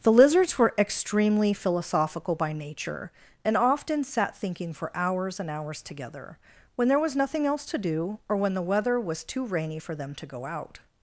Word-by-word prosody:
The 225 - +7
Lizards 290 +11 +8
were 230 -3 +5
extremely 210 0 +3
philosophical 170 -3 -1
by 155 -1 -2
nature, 150 0 -7 0.3
and 215 0 +3
often 285 +5 +2
sat 245 -6 -1
thinking 175 -4 -6
for - - -7
hours 185 +1 -2
and 185 -5 -5
hours 150 0 -7
together, - - -12 0.4
when 245 0 +2
there 275 +2 +5
was 310 -2 -1
nothing 280 +2 +1
else 285 0 -1
to - - -2
do, 175 +2 -3
or 210 - +1
when 200 -1 0
the 185 - -2
weather 210 +7 +1
was 160 -7 -4
too 260 +10 -5
rainy 160 -7 -3
for 160 0 -8
them 140 -1 -8
to - - -11
go - - -10
out. - - -8
200 Hz, 190 wpm, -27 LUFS, 165-245 Hz, 0.4 s, Lizards